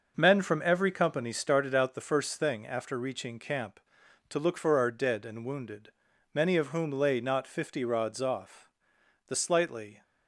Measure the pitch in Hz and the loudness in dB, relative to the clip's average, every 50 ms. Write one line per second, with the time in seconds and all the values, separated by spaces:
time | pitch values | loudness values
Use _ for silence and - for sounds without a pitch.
0 | _ _ _ - 156 180 202 196 185 - 165 156 143 175 175 180 196 190 180 - | _ _ _ 6 8 8 8 6 4 0 0 0 4 2 2 2 2 -2 2 2
1 | 180 165 - 139 120 117 113 - - - 143 139 139 135 131 131 131 127 _ 143 | 0 0 0 -2 -6 -4 -6 -6 0 2 2 2 2 2 2 2 2 2 _ -12
2 | - - 156 147 135 - - - 160 151 123 107 110 - 127 123 - - 139 123 | -4 0 0 0 0 -2 -4 -2 -2 -2 -2 -4 -8 -8 -8 -8 -6 -6 -6 -6
3 | 123 135 127 - - 123 117 113 - - 147 135 113 101 _ - _ _ _ _ | -6 -6 -8 -8 -10 -10 -10 -12 -8 -6 -4 -4 -4 -8 _ -20 _ _ _ _
4 | _ _ _ _ _ _ - 147 147 175 180 - - 160 151 139 123 123 117 113 | _ _ _ _ _ _ -6 0 0 0 0 0 2 2 4 4 4 0 0 0
5 | 135 127 117 107 - 117 107 113 113 123 139 143 127 107 107 104 107 - _ _ | 0 0 0 -2 -4 -10 -12 -10 -8 -8 -8 -8 -8 -10 -14 -16 -16 -20 _ _
6 | _ _ _ _ _ _ _ 143 160 180 185 165 147 135 143 165 165 151 139 135 | _ _ _ _ _ _ _ 0 2 4 2 2 0 0 -2 -4 -4 -2 0 2
7 | 143 143 135 120 113 131 135 131 - - - - 156 - - 147 123 120 120 113 | 2 2 2 2 0 0 -2 -2 -2 -4 -8 -8 -8 -6 -4 -4 -2 0 0 0
8 | 113 110 110 117 131 131 123 98 92 - - - - _ _ _ _ _ _ _ | 0 -2 -4 -4 -2 -2 -2 -4 -6 -14 -20 -20 -20 _ _ _ _ _ _ _
9 | _ _ _ _ _ _ 131 - - - 175 170 175 165 127 113 107 104 104 - | _ _ _ _ _ _ -4 -4 0 2 2 2 2 0 -4 -12 -12 -14 -18 -20
10 | _ _ _ _ _ | _ _ _ _ _